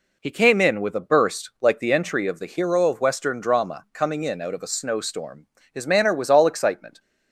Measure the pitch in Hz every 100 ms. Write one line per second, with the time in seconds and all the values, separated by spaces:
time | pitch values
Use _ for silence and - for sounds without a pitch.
0 | _ _ 143 - 233 202 180 104 101 104
1 | 87 151 104 - - _ 120 113 117 147
2 | 170 131 95 85 92 - 180 175 175 117
3 | 131 - 143 123 110 120 101 78 _ -
4 | 151 151 156 90 85 92 - - 131 110
5 | - - 78 71 78 _ _ 131 127 190
6 | 214 156 123 143 160 156 113 90 57 _
7 | _ _ _